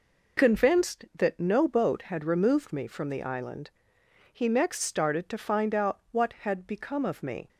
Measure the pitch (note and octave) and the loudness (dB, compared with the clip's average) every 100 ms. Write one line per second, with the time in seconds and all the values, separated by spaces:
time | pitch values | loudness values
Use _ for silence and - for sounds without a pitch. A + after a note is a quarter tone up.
0 | _ _ _ - C4 G#3+ B3+ F4+ F4 - | _ _ _ 4 4 6 4 4 2 -6
1 | - - E3+ - F3 A3 D#4+ A#3 G3+ - | -18 0 0 0 0 2 2 2 2 0
2 | - E3+ D3+ E3+ G#3 D4 - C#3+ A#2+ - | -6 -6 -2 2 2 2 -2 -8 -8 -8
3 | D3 C3+ C3 B2+ B2 B2+ D3 _ _ _ | -6 -6 -6 -6 -8 -12 -14 _ _ _
4 | _ _ _ - A#3 A#3 F4 - - - | _ _ _ -4 0 2 0 -2 -6 -2
5 | D#3 D3+ F#3 A3+ - G#3+ G#3+ G#3 G3+ - | 0 0 -4 -8 -2 0 2 0 0 -4
6 | _ A#3 A#3 - G#3+ G3 F#3 G#3 - C#4+ | _ -2 -2 -2 -4 -4 -6 -10 -6 -4
7 | A#3+ D3 C#3 G#2 - | -4 -4 -8 -8 -10